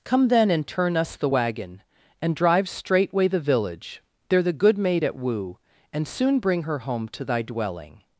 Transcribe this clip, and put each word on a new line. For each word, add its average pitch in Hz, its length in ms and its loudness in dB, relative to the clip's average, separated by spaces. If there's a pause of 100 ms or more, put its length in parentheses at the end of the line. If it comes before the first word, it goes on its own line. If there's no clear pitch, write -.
Come 262 240 2
then 226 240 4
and 156 140 0
turn 175 320 0
us 165 180 -2
the 143 140 -2
wagon, 113 560 -2 (380)
and 165 140 0
drive 175 340 2
straightway 190 600 0
the 175 120 0
village, 107 600 -2 (260)
There 185 140 4
the 175 100 0
good 196 260 2
maid 180 260 0
at 135 120 -2
woo, 113 420 -4 (340)
and 151 160 -4
soon 269 320 0
bring 180 240 0
her 151 180 -4
home 117 300 -4
to - 140 -10
thy 117 180 -2
dwelling." 95 600 -6 (180)